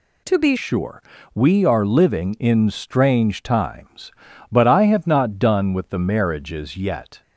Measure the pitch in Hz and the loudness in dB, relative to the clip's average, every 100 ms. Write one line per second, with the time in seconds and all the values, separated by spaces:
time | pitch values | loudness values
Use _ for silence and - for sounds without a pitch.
0 | _ _ - 359 294 254 - 110 65 - | _ _ -4 0 0 0 -2 -4 -6 -14
1 | _ - - 104 135 196 180 113 101 123 | _ -20 -10 0 2 4 2 2 2 2
2 | 180 92 90 104 120 113 107 - - 127 | 2 0 -6 -2 0 2 2 -2 -6 0
3 | 139 123 110 95 - 117 73 55 71 - | 2 2 0 -4 -4 -2 -2 -10 -20 -20
4 | - _ - - - 110 120 156 214 208 | -20 _ -20 -20 -2 2 4 4 4 0
5 | 165 147 123 98 120 104 98 92 - 92 | 0 0 0 0 0 0 0 -4 -4 -4
6 | 90 110 92 76 71 80 76 92 95 73 | -2 0 -2 -4 -8 -10 -10 -8 -8 -8
7 | - - _ | -12 -20 _